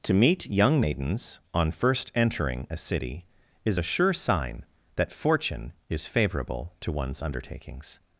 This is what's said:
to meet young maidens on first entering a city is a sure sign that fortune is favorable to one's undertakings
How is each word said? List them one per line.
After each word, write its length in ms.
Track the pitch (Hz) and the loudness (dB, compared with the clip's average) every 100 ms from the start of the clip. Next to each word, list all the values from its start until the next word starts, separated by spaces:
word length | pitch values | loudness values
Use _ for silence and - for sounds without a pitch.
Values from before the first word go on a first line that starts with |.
to 100 | - | 4
meet 340 | 95 127 180 - | 4 6 4 0
young 320 | 101 110 156 | 2 4 4
maidens 600 | 76 71 67 107 - - _ | 2 0 -2 -2 -4 -10 _
on 200 | 90 80 | 0 0
first 400 | - 123 127 - | 2 2 2 -2
entering 540 | 120 117 - 71 62 67 | 0 0 2 -2 -2 -6
a 60 | 80 | -6
city 480 | - 80 64 76 - _ _ _ | -2 -2 -4 -8 -14 _ _ _
is 160 | 113 90 | 0 0
a 40 | |
sure 300 | 85 - 185 | 0 2 2
sign 540 | 175 - 92 62 58 - _ _ - | 2 0 0 0 -8 -14 _ _ -2
that 160 | 87 | -2
fortune 600 | - 151 156 - 113 113 - _ | 0 2 2 0 -6 -8 -14 _
is 180 | 80 - | -4 0
favorable 680 | 120 104 73 62 62 85 _ | 2 2 0 -4 -6 -8 _
to 100 | - | -4
one's 300 | 73 67 67 | -2 -2 -4
undertakings 800 | 78 64 - 62 - 62 - - _ | -4 -6 -8 -12 -10 -12 -12 -14 _